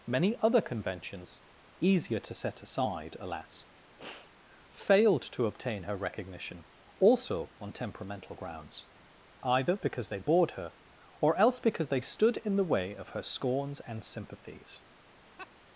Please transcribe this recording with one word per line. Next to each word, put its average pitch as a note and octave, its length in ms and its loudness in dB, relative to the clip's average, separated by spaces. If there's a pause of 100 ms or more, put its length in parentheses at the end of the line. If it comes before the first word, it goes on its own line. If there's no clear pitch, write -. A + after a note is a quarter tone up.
Many D#3 340 2
other A3+ 220 4
conventions F#2 800 -6 (380)
easier E3+ 420 2
to - 120 -10
set - 300 -4
aside, F#2 560 -2
alas! E2+ 480 -8 (1040)
failed C#3+ 520 4
to - 240 0
obtain G#2 380 -4
her G2 140 -4
recognition, F2+ 680 -8 (340)
also F#3+ 640 4
on G2+ 140 -10
temperamental G2 640 -8
grounds, E2 520 -8 (540)
either C3 340 2
because B2 320 -2
they G2 120 -4
bored D#3+ 340 4
her, F2 220 -8 (460)
or D#3 180 4
else A#3 200 6
because G#3 300 0
they C3+ 120 2
stood A3 380 2
in G3 180 -2
the G3 80 2
way G#2 300 0
of G2 160 -12
her G2+ 120 -4
scorns C#3 580 -2
and A2+ 240 -8
sympathies. - 760 -6 (960)